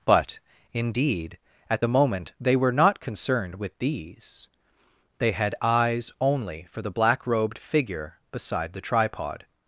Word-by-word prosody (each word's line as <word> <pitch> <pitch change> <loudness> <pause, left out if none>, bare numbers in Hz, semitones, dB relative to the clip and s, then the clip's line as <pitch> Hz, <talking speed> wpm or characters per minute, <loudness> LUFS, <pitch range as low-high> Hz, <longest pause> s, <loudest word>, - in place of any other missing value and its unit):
But, 445 - +4 0.3
indeed, 115 - -1 0.3
at - - 0
the 120 - +2
moment 120 - +2
they 125 0 +3
were 130 -1 +4
not 160 +10 +5
concerned 110 -5 0
with 100 -2 -8
these; 125 - -6 0.7
they 115 -2 +2
had 105 0 -1
eyes 120 0 +2
only 105 - -1
for - - -9
the 105 -4 -6
black 115 +3 +3
robed 110 -1 0
figure 85 - -2
beside 80 +3 0
the 95 - -8
tripod. 110 0 -1
115 Hz, 145 wpm, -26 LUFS, 100-130 Hz, 0.7 s, not